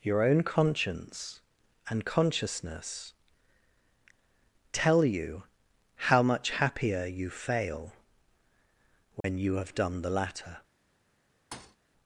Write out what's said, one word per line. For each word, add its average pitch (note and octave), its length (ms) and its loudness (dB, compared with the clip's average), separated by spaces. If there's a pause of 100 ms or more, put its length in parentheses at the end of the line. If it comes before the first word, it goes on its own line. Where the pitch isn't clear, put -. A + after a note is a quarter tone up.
Your G#2 200 4
own C#3+ 180 6
conscience - 1000 -2 (480)
and A2 140 -2
consciousness - 1080 -2 (1600)
tell D#3+ 320 4
you F2 400 0 (520)
how B2+ 280 4
much B2 280 0
happier G#2 560 0
you F#2 260 -6
fail E2+ 640 -4 (1200)
when F#2+ 220 -2
you F#2+ 180 0
have F#2+ 180 -4
done F2+ 300 -2
the F2+ 80 -2
latter. F#2 460 -4 (1500)